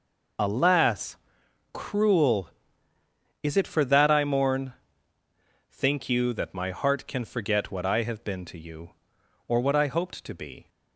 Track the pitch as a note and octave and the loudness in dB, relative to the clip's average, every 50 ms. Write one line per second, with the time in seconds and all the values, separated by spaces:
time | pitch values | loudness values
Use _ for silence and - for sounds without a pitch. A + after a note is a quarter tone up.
0 | _ _ _ _ _ _ _ - G#2 G2+ G#2 A#2+ D#3 F3+ F#3 E3+ D3+ B2 G#2+ - | _ _ _ _ _ _ _ -2 -2 0 0 2 2 4 4 4 4 2 0 -2
1 | - - - _ _ _ _ _ _ _ _ _ _ _ - - - - - G#3 | -8 -14 -14 _ _ _ _ _ _ _ _ _ _ _ -12 -12 -10 -4 -2 0
2 | G#3+ G#3+ G3 E3+ D3+ C3 A2+ G2+ F2+ - _ _ _ _ _ _ _ _ _ _ | 4 4 4 4 4 4 2 2 -2 -6 _ _ _ _ _ _ _ _ _ _
3 | _ _ _ _ _ _ _ _ - D3 C#3+ G3 F#3 - - D#3+ C#3+ B2 C#3 C#3 | _ _ _ _ _ _ _ _ -6 0 0 0 -2 2 0 0 2 4 6 4
4 | D3 D3+ D3+ D3 D3 C#3+ C#3 C#3 C3+ C3+ C3 C3 C3+ C3 B2+ _ _ _ _ _ | 6 6 4 2 2 0 0 2 2 2 0 -2 -4 -8 -12 _ _ _ _ _
5 | _ _ _ _ _ _ _ _ _ _ _ _ _ _ _ - - C3+ C#3+ C#3+ | _ _ _ _ _ _ _ _ _ _ _ _ _ _ _ -2 0 0 0 -2
6 | - - B2 B2 B2 B2 A#2 G#2 F2 - - F#2 F2+ F#2 F#2 - - C#3 C#3 - | -2 -2 0 0 2 0 0 -2 -4 -4 -4 -4 -4 -4 -4 -2 0 0 0 -2
7 | - - - B2+ A#2 - - B2 G2+ G#2+ G#2 G#2 - - G2 F2+ F2 F#2 G2+ A#2 | -4 -6 -6 -6 -6 -4 -6 -6 -2 0 0 0 0 -2 -6 -4 0 0 0 0
8 | A2+ A#2 A2+ G#2+ _ G#2+ F#2+ F#2 F2+ - - E2 D#2+ E2 D#2+ D#2+ E2+ F2+ _ _ | 0 -2 -6 -6 _ -6 -6 -6 -8 -10 -12 -14 -12 -12 -12 -12 -12 -14 _ _
9 | _ _ _ _ _ _ _ _ _ - A#2+ A#2+ B2 C#3 C#3+ D3 D3 C#3 - E3 | _ _ _ _ _ _ _ _ _ 0 0 2 2 2 2 2 0 0 0 -4
10 | F3+ - - - _ - F#2+ - D#2 C#2+ C2 - - _ _ _ _ _ _ | -4 -4 -12 -14 _ -10 -10 -10 -10 -12 -12 -16 -20 _ _ _ _ _ _